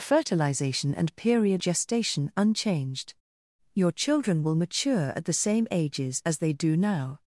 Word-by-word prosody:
Fertilization 145 - +1
and 165 0 -2
period 215 -5 +2
gestation 180 -3 0
unchanged. 190 -10 0 0.6
Your 180 -4 +3
children 200 - +1
will 155 +1 0
mature 175 - 0
at 175 - -7
the 175 - -2
same 215 +7 +2
ages 140 -6 -2
as 165 -3 0
they 160 -2 0
do 155 +2 0
now." 160 -8 -1
170 Hz, 140 wpm, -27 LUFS, 150-210 Hz, 0.6 s, Your